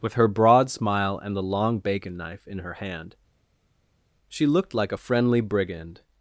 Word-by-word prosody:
With 115 - -5
her 115 -1 +4
broad 115 +5 +5
smile 100 -5 -2
and 100 0 -6
the 95 - -4
long 105 +4 -1
bacon 100 -2 -5
knife 85 +4 -13
in 95 - -10
her 85 -1 -11
hand, 90 -5 -11 1.1
she 150 - -1
looked 180 +4 +1
like 105 -4 -2
a - - -3
friendly 120 -1 +1
brigand. 95 -6 -5
100 Hz, 175 wpm, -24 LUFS, 95-115 Hz, 1.1 s, broad